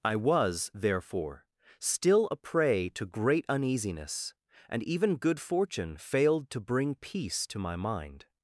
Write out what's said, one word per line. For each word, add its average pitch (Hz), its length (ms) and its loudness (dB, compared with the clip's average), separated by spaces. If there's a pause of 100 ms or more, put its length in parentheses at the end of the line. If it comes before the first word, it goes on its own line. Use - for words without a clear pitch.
"I 110 120 0
was, 110 580 2
therefore, 92 720 -2 (320)
still 202 540 4
a 151 60 -4
prey 123 520 2
to - 160 -6
great 117 440 2
uneasiness, 117 840 -2 (360)
and 117 140 -4
even 175 340 0
good 156 240 0
fortune 107 560 -2
failed 147 540 2
to 120 100 -6
bring 131 340 0
peace - 520 -6
to - 120 -8
my 87 160 -4
mind. 85 520 -6 (160)